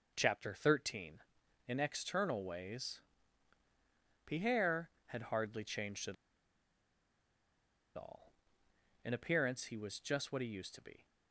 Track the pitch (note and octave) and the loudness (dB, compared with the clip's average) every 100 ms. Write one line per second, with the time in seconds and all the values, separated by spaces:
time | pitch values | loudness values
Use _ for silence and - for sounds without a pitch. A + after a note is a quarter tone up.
0 | _ - B2 G#2 G#2+ F#2 D3+ D3+ - G#2+ | _ 4 4 4 -4 4 6 6 4 -6
1 | E2 D#2+ - _ _ _ - B2+ C#3+ - | -10 -14 -20 _ _ _ -4 0 0 -2
2 | - F#3 G3 A#2 F#2+ F2 F#2 A#2+ - - | -2 0 2 0 -2 -4 -6 -6 -6 -8
3 | _ _ _ _ _ _ _ _ _ _ | _ _ _ _ _ _ _ _ _ _
4 | _ _ - D#3 A3 B3 F3+ E3 E3 _ | _ _ -4 0 2 4 4 2 -2 _
5 | - A#2+ A2+ A2+ G#2+ A2+ G#2 - G#2 G2 | -8 -6 0 0 0 -4 -4 -4 -4 -4
6 | - F#2+ _ _ _ _ _ _ _ _ | -6 -8 _ _ _ _ _ _ _ _
7 | _ _ _ _ _ _ _ _ _ - | _ _ _ _ _ _ _ _ _ -14
8 | G1+ - - _ _ _ _ _ _ _ | -12 -18 -20 _ _ _ _ _ _ _
9 | A#2+ A#2+ - E3+ B2+ B2+ - A2 G#2 - | -4 -4 0 2 2 -2 -6 -6 -6 -6
10 | - C#3+ - C3+ B2 G2 - - - - | -2 -2 0 -2 -2 -4 -8 -12 -16 -18
11 | _ _ _ | _ _ _